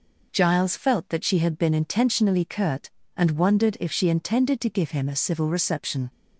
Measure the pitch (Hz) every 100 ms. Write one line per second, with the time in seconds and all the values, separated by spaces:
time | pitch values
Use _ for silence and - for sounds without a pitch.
0 | _ _ _ - 175 180 185 - 269 214
1 | - 165 - 160 170 160 165 156 156 214
2 | 247 - 208 185 170 - 185 131 - _
3 | - - 170 151 185 208 220 202 170 -
4 | 175 165 - 240 262 269 233 - 160 143
5 | 139 139 - 160 156 170 - 156 - 135
6 | 127 _ _